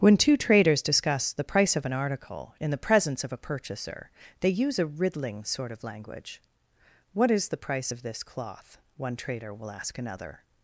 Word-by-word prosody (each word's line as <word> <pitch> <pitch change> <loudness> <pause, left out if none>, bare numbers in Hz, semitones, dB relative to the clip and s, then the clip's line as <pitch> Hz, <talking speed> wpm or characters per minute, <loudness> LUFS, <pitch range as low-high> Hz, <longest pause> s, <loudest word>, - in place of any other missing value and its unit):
When 210 0 +9
two 295 +8 +7
traders 200 - +6
discuss 145 -2 +3
the 145 - -5
price 195 +3 +4
of 150 -2 -3
an 130 - -3
article 140 0 -6
in 155 -1 -3
the 145 - -2
presence 160 -7 +3
of 135 - -8
a 130 - -7
purchaser, 120 -6 -9 0.3
they 185 - +2
use 250 +6 0
a 175 - +2
riddling 150 - -4
sort 125 +3 -3
of 110 - -14
language. 110 -1 -12 0.7
"What 240 +6 +3
is 210 -4 +2
the - - -7
price 130 -3 -3
of 120 0 -11
this 115 -2 -7
cloth?" - - -12 0.2
one 125 -2 -7
trader 115 -5 -8
will 105 0 -12
ask 100 +5 -7
another. 115 -7 -10
140 Hz, 190 wpm, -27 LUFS, 120-185 Hz, 0.7 s, When